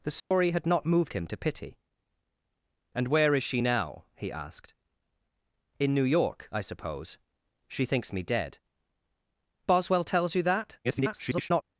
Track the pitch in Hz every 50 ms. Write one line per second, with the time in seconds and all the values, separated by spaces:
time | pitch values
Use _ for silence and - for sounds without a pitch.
0 | _ - - - - _ 190 185 180 175 165 175 - 165 175 160 - 160 170 175
1 | 165 - - 98 85 - 107 - - 156 - - - - - _ _ _ _ _
2 | _ _ _ _ _ _ _ _ _ _ _ _ _ _ _ _ _ _ _ 120
3 | 127 123 143 156 151 151 147 135 - - - 120 117 123 123 113 87 76 - -
4 | - _ _ - 104 87 67 78 73 76 - - - - _ _ _ _ _ _
5 | _ _ _ _ _ _ _ _ _ _ _ _ _ _ _ _ 143 139 139 139
6 | 135 131 143 175 131 90 - _ - - - 107 101 - 87 - - 85 76 69
7 | 80 - - _ _ _ _ _ _ _ _ _ _ _ - - 131 - 143 123
8 | 110 - - 95 90 - 120 113 82 71 - _ _ _ _ _ _ _ _ _
9 | _ _ _ _ _ _ _ _ _ _ _ _ _ - 180 185 180 - 185 180
10 | 170 - - 175 175 170 - 185 165 180 180 214 220 - - _ _ - - -
11 | 165 214 208 - - - 143 170 - - 175 156 - _ _